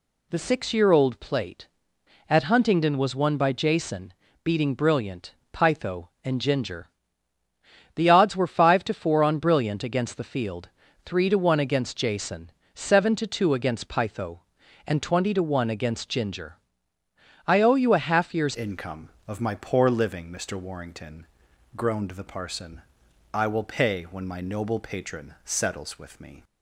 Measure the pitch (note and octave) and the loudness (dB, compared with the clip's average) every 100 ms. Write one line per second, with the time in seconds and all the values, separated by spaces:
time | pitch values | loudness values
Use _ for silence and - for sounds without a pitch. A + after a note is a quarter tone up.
0 | _ _ _ E3+ - B3+ - A3 G#3 D#3+ | _ _ _ -8 -2 -2 0 2 6 6
1 | C3+ A#2+ - C3+ F#2 - - _ _ _ | 6 0 -4 -4 -4 -12 -20 _ _ _
2 | _ _ _ D#3 D#3 A#3+ A#3 F3+ D#3 C#3 | _ _ _ 0 4 2 4 2 2 0
3 | C3+ C3 D3 D3 C#3 B2+ D#3 E3 - F#2+ | -2 0 0 2 0 0 0 0 -2 -10
4 | F#2+ _ _ _ D#3+ E3 C#3+ B2 D3+ D3 | -12 _ _ _ -2 0 0 0 2 2
5 | G2+ F2+ - _ _ - E3 D3+ G2 F2+ | -2 -10 -16 _ _ 0 2 2 -6 -8
6 | F2 _ C3 C3 B2 C#3+ G#2+ E2+ - _ | -12 _ -6 -2 0 -2 -4 -10 -14 _
7 | _ _ _ _ _ _ _ - _ - | _ _ _ _ _ _ _ -20 _ 0
8 | E3+ F3 G3+ F#3 F3 - E3+ F#3 - G#3 | 6 8 6 2 -2 6 6 6 2 -4
9 | E3 D#3 D3+ D3+ E3 D#3 A2 G2+ B2 B2 | 0 4 4 2 2 2 2 -4 -2 -2
10 | A#2+ - A#2 C#3 G#2 F2 F#2 _ _ _ | -2 -6 -8 -4 -4 -6 -14 _ _ _
11 | - F3 F#3 G3 F3 D3+ C3+ C#3 B2 - | -4 0 2 4 4 2 2 0 -2 -4
12 | A#2+ G#2 - E2+ E2 _ _ - - G3 | -4 -2 -6 -12 -14 _ _ -16 4 4
13 | G3+ A3 G#3+ - F3 C3 B2+ A#2 - - | 4 -2 -4 0 0 2 0 -4 -4 -2
14 | A2+ - F2+ E2+ _ _ _ _ - D3+ | -2 -4 -10 -10 _ _ _ _ -4 -4
15 | - F3 F#3+ F#3+ D#3+ C#3 A2+ G#2+ B2 A2+ | 0 0 2 0 0 0 0 -2 -2 -4
16 | - C3 G#2 F#2 D#2 - _ _ _ _ | -6 -4 -4 -6 -14 -18 _ _ _ _
17 | _ _ _ _ - F#3+ A3 C4+ B3 F3+ | _ _ _ _ 0 4 4 4 4 2
18 | C#3+ E3 F3 E3 D3 A#2 G#2+ F#2+ F#2 D#2 | 4 0 0 -2 -2 -2 -8 -8 -10 -12
19 | E2 _ - G2+ A#2 G2+ - B2+ B2+ A#2 | -16 _ -12 -6 -4 -6 0 4 4 2
20 | A2 F#2 E2 F2 - G2 F#2 F#2 F2 E2 | 0 -2 -14 -14 -10 -10 -10 -12 -12 -14
21 | D#2+ D#2+ E2 _ _ _ _ A2 A#2 G#2+ | -16 -16 -20 _ _ _ _ -4 -2 -2
22 | G2 F#2 F#2+ F#2+ F2+ - E2+ E2 _ _ | -6 -8 -12 -10 -10 -10 -12 -18 _ _
23 | _ _ _ G#2 G#2+ A2 G#2 - A#2+ F#2+ | _ _ _ -2 -2 -2 -6 0 0 0
24 | E2+ F#2+ F#2 F2+ F#2 G#2 G#2+ A2+ - F#2+ | -8 -10 -10 -8 -6 -6 -4 -4 -6 -10
25 | F2+ E2 C#2+ - - - G2 D2+ D2 - | -10 -14 -14 -20 -8 -4 -4 -4 -14 -16
26 | D#2 - D#2 C#2 _ _ | -18 -18 -20 -20 _ _